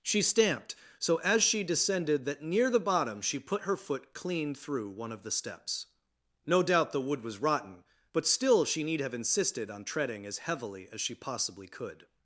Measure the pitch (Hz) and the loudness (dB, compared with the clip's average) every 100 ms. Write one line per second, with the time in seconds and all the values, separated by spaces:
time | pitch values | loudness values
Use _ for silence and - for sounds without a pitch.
0 | - 208 180 - 214 135 - - - - | 2 2 4 6 4 2 -6 -16 -18 -4
1 | - 170 180 226 - 220 180 156 - 190 | 2 2 4 4 4 2 0 0 2 2
2 | 156 147 131 143 156 190 254 233 190 180 | 2 2 0 -6 0 2 4 4 4 2
3 | 127 104 - 139 - 196 190 196 - 131 | 2 -2 -4 -4 -4 -4 0 -2 -2 -4
4 | - - 180 175 147 135 - 135 104 98 | -4 -10 -4 -2 -2 -4 -4 -4 -4 -6
5 | 113 110 107 - 113 87 - - - _ | -8 -8 -4 -4 -6 -10 -8 -8 -8 _
6 | _ _ _ _ - 180 180 175 151 143 | _ _ _ _ 0 2 4 2 2 0
7 | 131 139 113 101 151 147 98 90 _ _ | -2 -4 -4 -2 0 0 -2 -18 _ _
8 | _ 165 160 - 262 220 139 160 156 160 | _ -2 0 2 6 6 4 0 0 -2
9 | 139 120 113 - 185 131 104 101 104 156 | -2 -4 -2 0 0 -2 -8 -8 -6 -2
10 | 131 107 101 101 - 160 113 98 95 110 | -2 -4 -8 -8 -6 -4 -6 -8 -12 -6
11 | - 120 - 123 - 95 95 - 113 78 | -6 -6 -8 -4 -4 -6 -16 -10 -10 -10
12 | - _ | -20 _